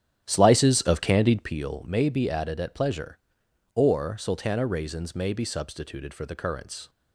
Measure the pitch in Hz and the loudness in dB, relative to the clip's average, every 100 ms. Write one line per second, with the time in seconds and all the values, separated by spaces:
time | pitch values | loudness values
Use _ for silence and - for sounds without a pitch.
0 | _ _ - - 104 117 135 127 - 85 | _ _ -6 6 8 8 6 4 2 0
1 | - 98 110 110 - 80 69 73 82 101 | 4 4 4 2 -2 -6 -6 -8 -4 -2
2 | 147 131 123 78 78 80 87 - 139 82 | 0 0 -2 -2 -4 -6 -8 -4 -4 -4
3 | - - _ _ _ _ _ - 139 78 | -10 -16 _ _ _ _ _ 2 4 2
4 | 78 110 - 92 110 107 131 85 78 82 | -2 -6 -4 -4 -2 -2 -2 -2 -4 -6
5 | 85 90 95 107 117 82 71 - 76 69 | -6 -4 -4 -2 -4 -6 -8 -10 -10 -10
6 | 71 - 76 82 92 71 - - - _ | -12 -12 -10 -6 -6 -6 -10 -16 -18 _
7 | _ | _